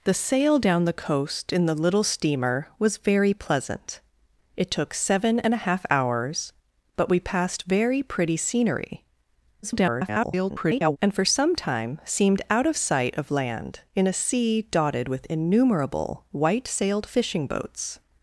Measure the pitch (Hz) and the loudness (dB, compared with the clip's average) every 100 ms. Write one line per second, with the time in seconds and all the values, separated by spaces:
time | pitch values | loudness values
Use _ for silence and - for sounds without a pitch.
0 | - - - 262 294 294 208 175 170 170 | 0 -2 0 2 4 4 4 4 2 0
1 | - 143 143 - - 180 170 156 170 202 | -2 -2 -2 -6 -4 0 2 2 2 2
2 | 214 - 156 139 123 127 - _ 214 - | 0 0 -2 0 0 -2 -4 _ -2 0
3 | - 202 202 202 - 139 - - - - | 0 2 2 0 -2 -2 -2 -10 -10 -16
4 | _ _ _ _ _ - 185 - 147 - | _ _ _ _ _ -6 -4 -2 -4 -4
5 | - 196 226 233 226 226 - 185 - 139 | 0 0 2 2 0 0 -2 -4 0 0
6 | 127 120 123 160 - _ _ _ _ - | 2 -2 -2 -6 -10 _ _ _ _ -4
7 | - 180 - 185 180 - 180 190 233 269 | 0 0 0 -2 -2 -6 -2 0 0 -2
8 | 269 - 170 165 - 240 226 139 - - | -4 -2 -2 0 -2 0 0 0 -6 -14
9 | _ _ _ _ _ _ 208 226 175 120 | _ _ _ _ _ _ -6 0 2 2
10 | 185 214 - 185 190 - 165 226 - 143 | -2 -2 0 -2 -2 0 0 2 2 2
11 | 202 190 190 - 302 349 - 120 113 151 | 0 2 0 2 2 0 -2 -2 -4 -8
12 | - - 196 196 - 220 277 208 - 143 | -6 2 4 4 2 0 0 -2 0 0
13 | 123 - 143 143 127 110 71 - _ - | 0 -2 -2 -2 -2 -6 -10 -14 _ 0
14 | 190 180 - 247 226 220 214 170 151 123 | 0 0 -2 0 2 0 0 0 0 -2
15 | 123 131 - 160 165 208 262 185 135 78 | -4 -6 -4 -2 2 4 4 2 0 -2
16 | - - _ 143 156 226 - - 196 202 | -4 -6 _ -2 0 0 -4 -2 0 -2
17 | - 247 233 175 139 - - - - - | 0 -2 0 -4 -2 -4 -6 -10 -12 -12
18 | _ _ | _ _